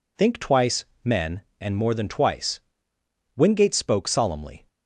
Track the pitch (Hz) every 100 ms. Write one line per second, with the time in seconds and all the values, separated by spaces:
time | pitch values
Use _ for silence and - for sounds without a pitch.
0 | _ - 220 233 - 131 123 - - _
1 | 120 107 80 92 _ _ 101 101 113 113
2 | 101 - 131 76 - - _ _ _ _
3 | _ _ _ - 175 214 202 - - 104
4 | - - 107 78 73 64 _ _